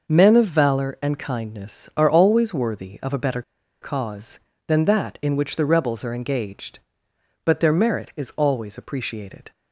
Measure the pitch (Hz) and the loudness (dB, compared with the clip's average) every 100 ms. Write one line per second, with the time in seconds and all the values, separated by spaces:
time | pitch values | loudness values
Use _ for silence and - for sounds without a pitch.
0 | - 156 196 233 214 151 143 135 135 - | 2 6 8 6 4 2 2 2 -2 -4
1 | 147 143 - 120 110 107 98 - - - | -4 -4 -4 -4 -4 -10 -12 -14 -10 0
2 | 156 165 190 226 226 151 120 107 95 101 | 4 6 6 4 0 -2 -2 -4 -10 -8
3 | 131 131 135 123 - _ _ _ - 139 | -6 -2 -2 -4 -10 _ _ _ -6 -4
4 | 113 104 110 - _ _ - 156 160 214 | -4 -8 -14 -20 _ _ 0 2 4 2
5 | 120 - 147 143 143 - 147 165 131 113 | -2 -4 -2 -2 -2 -2 2 2 0 -4
6 | 123 120 123 135 104 98 - - _ _ | -6 -6 -4 -4 -4 -10 -18 -18 _ _
7 | _ _ _ _ - 156 156 165 226 131 | _ _ _ _ -2 2 2 2 2 -2
8 | - - 131 - 147 127 104 - - 135 | -6 -10 -10 0 0 0 -6 -12 -8 -6
9 | - 107 101 - - _ _ | -6 -8 -10 -14 -20 _ _